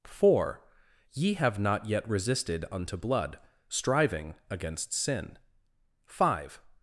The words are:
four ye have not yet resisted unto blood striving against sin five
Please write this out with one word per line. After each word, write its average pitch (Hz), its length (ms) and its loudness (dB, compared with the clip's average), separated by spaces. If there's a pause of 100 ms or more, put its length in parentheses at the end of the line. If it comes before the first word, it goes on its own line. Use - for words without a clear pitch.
four - 600 4 (480)
ye 185 220 0
have 120 260 0
not 101 280 0
yet 107 200 0
resisted 98 640 -2
unto 90 240 -6
blood 95 440 -4 (280)
striving 101 680 0 (140)
against 82 440 -6
sin - 460 -4 (680)
five 90 540 0 (220)